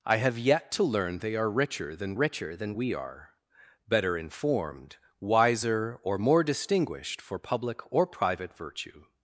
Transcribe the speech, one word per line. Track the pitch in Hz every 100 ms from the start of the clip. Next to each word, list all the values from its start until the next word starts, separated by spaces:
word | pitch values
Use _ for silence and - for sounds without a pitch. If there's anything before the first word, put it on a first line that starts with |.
I | - 113
have | 131 117
yet | 123 151 -
to | -
learn | 180 107 90 90
they | 110
are | 110 110
richer | 107 143 - 76
than | 80 98
richer | 98 151 - 80 87
than | 107
we | 104 123
are, | 78 65 65 - _ _ _ - _ -
better | 110 92 85
informed, | 80 - 147 127 78 67 67 - _ _
wiser, | 101 110 117 117 117 110 113 123
or | 95 98
more | 113 165
distinguished | 151 139 - 196 151 73 - -
for | - 92
public | - 120 120 113 -
or | 135 180
private | - - 90 90 -
virtue. | 78 - - - _ _